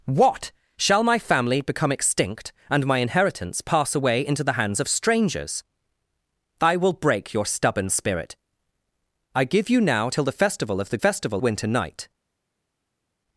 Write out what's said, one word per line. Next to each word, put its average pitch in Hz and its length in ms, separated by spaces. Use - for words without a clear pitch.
What! 185 460
shall 202 260
my 233 160
family 131 420
become 139 300
extinct, - 600
and 139 200
my 135 100
inheritance 123 640
pass 156 320
away 131 320
into 143 180
the 135 100
hands 104 260
of 131 80
strangers? 220 760
I 165 160
will 180 180
break 123 400
your 104 120
stubborn 104 460
spirit. 87 440
I 131 80
give 190 260
you 247 100
now 127 300
till 143 160
the 131 100
festival 117 460
of 98 120
the 120 60
festival 110 460
winter 110 280
night. 110 400